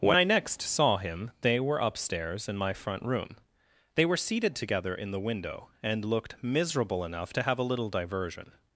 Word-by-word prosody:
When - - +7
I 180 0 +9
next 210 +1 +3
saw - - +5
him, 90 +8 -6
they 120 -1 +5
were 145 +3 +1
upstairs 100 -4 -2
in 105 - -4
my 95 -1 -1
front 95 -3 -6
room. 120 -1 -3 0.6
They 160 - +7
were 180 +2 +3
seated 225 +4 +1
together 95 -3 -1
in 100 +2 -6
the 100 0 -4
window 105 -2 -5
and 110 0 -1
looked 110 +1 -2
miserable 125 - +1
enough 85 +2 -7
to 125 - +1
have 130 -1 +2
a 125 - 0
little 125 -3 -1
diversion. 90 -2 -4
110 Hz, 190 wpm, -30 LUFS, 95-130 Hz, 0.6 s, I